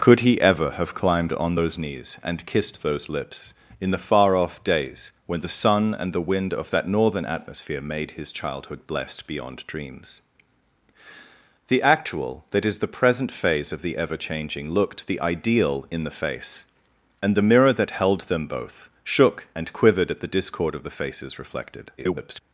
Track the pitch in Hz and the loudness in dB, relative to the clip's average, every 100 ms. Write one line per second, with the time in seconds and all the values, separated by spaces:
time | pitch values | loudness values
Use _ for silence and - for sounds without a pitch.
0 | - 120 123 117 92 82 76 78 85 - | 10 8 6 4 4 4 -2 -2 -6 -2
1 | 92 85 85 76 85 87 85 87 76 67 | 0 2 0 -2 -2 0 -2 -2 -8 -8
2 | 57 - 82 87 - 110 - - 78 73 | -12 -10 -8 -8 -2 -2 -2 -6 -4 -4
3 | - 73 - - - _ _ - 95 92 | -4 -8 -8 -12 -16 _ _ -8 -2 -2
4 | - 104 98 92 87 - - 80 67 58 | 4 6 8 6 2 -2 0 2 0 -10
5 | - _ - 85 85 - 113 104 107 - | -18 _ -6 -4 -2 2 4 4 2 -2
6 | 90 87 82 95 95 - 78 87 87 104 | -2 -2 0 -2 0 -4 0 -2 2 4
7 | 110 95 67 80 - - - 71 71 78 | 4 2 -4 -6 -8 -14 -8 -8 -4 -6
8 | 76 - 73 - 76 69 - 73 - 76 | -6 -8 -12 -8 -8 -8 -10 -14 -6 -6
9 | 65 - - 71 64 65 - 80 69 65 | -6 -12 -10 -10 -8 -14 -12 -10 -10 -14
10 | - - _ _ _ _ _ _ _ _ | -16 -16 _ _ _ _ _ _ _ _
11 | - - - _ _ _ _ 127 135 156 | -20 -20 -20 _ _ _ _ 2 4 2
12 | - 80 64 69 _ 101 104 101 104 - | 0 -6 -6 -8 _ 0 0 -2 -6 2
13 | 127 123 131 - 92 76 73 78 85 73 | 2 2 -4 -2 0 0 -2 -6 -6 -4
14 | 80 78 - 80 76 73 73 92 95 - | -4 -6 -6 -6 -6 -8 -2 0 0 -4
15 | - 90 82 87 113 117 78 69 67 82 | -6 -2 -2 -2 2 2 2 0 -4 -6
16 | 76 - 76 65 - - - _ _ _ | -6 -4 -6 -6 -6 -6 -6 _ _ _
17 | _ _ 101 101 104 120 135 117 98 - | _ _ 0 2 6 6 6 4 -2 2
18 | 95 95 - 85 73 65 58 - - _ | 2 2 0 -4 -2 -8 -10 -16 -20 _
19 | - - 131 - - 82 82 - 113 92 | -4 4 4 4 -12 -10 -8 4 4 6
20 | 82 - 82 95 - - 80 71 - - | 0 -2 -2 -2 -2 -2 -4 -4 -12 -6
21 | 69 - 67 - 67 65 - - - - | -6 -6 -12 -14 -10 -10 -10 -16 -18 -6
22 | - 69 - - _ | -4 -4 -8 -18 _